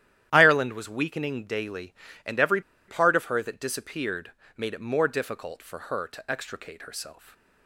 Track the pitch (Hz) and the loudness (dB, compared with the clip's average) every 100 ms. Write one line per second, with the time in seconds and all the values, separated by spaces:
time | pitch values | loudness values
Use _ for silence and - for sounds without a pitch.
0 | _ _ _ 151 160 147 127 110 104 110 | _ _ _ 10 10 8 0 -6 -10 -4
1 | 160 160 147 131 104 107 107 95 90 _ | -4 -4 -4 -6 -4 -4 -4 -8 -12 _
2 | - - - 113 151 196 - _ _ - | -20 -14 -6 2 2 2 -2 _ _ 4
3 | 170 165 - 120 113 - 131 - - 160 | 4 4 0 -4 -4 -8 -6 -6 -8 -6
4 | 123 87 82 _ - - 113 90 113 139 | -4 -6 -10 _ -20 -8 -6 -6 -2 0
5 | 160 131 123 107 87 82 - 85 - 117 | 2 0 -6 -8 -10 -12 -14 -14 -6 -6
6 | 85 - - 131 - - - 80 - - | -6 -10 -8 -8 -8 -14 -14 -16 -14 -12
7 | - - - _ _ _ | -14 -18 -20 _ _ _